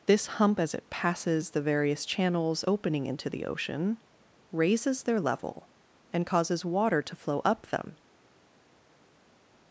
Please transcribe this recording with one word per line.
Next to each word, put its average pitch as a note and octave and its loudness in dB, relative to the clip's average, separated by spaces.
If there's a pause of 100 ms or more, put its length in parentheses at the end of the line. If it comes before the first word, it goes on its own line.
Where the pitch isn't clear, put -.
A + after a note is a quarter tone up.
This G#3 4
hump G#3 4
as E3 0
it - -8
passes E3+ 0
the D3+ 0
various D3 2
channels E3+ 0
opening E3 0
into - -4
the - -4
ocean F#3+ -2 (540)
raises G#3+ 0
their A3+ 0
level, - -4 (420)
and F3 0
causes E3+ 0
water F3+ 0
to - -10
flow C#3+ -4
up - -2
them. - -6 (1700)